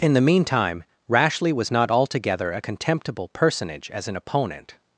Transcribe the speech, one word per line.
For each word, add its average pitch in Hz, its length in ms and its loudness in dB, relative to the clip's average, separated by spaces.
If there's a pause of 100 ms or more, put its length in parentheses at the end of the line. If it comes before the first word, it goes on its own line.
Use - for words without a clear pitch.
In 151 120 4
the 127 80 6
meantime, 127 600 2 (240)
Rashleigh 151 460 2
was 120 160 -2
not 117 220 2
altogether 104 600 0
a 98 100 -6
contemptible 110 720 -6
personage 85 580 -2
as 101 160 -8
an 104 80 -6
opponent. 90 640 -4 (200)